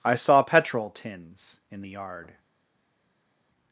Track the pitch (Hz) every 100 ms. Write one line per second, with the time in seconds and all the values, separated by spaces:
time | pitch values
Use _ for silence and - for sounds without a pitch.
0 | 117 120 - 139 - 165 160 120 104 -
1 | 113 95 82 98 - - _ 101 98 98
2 | 95 90 82 - _ _ _ _ _ _
3 | _ _ _ _ _ _ _